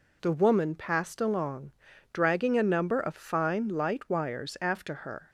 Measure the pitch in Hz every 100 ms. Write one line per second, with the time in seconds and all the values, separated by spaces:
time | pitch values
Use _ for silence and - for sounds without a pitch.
0 | _ _ 175 156 208 214 156 165 - 165
1 | 180 - 220 202 147 135 143 _ - -
2 | _ - 165 180 254 240 214 170 175 247
3 | - - - 165 160 190 226 165 156 247
4 | - 175 147 120 139 - 180 190 - 147
5 | 135 113 -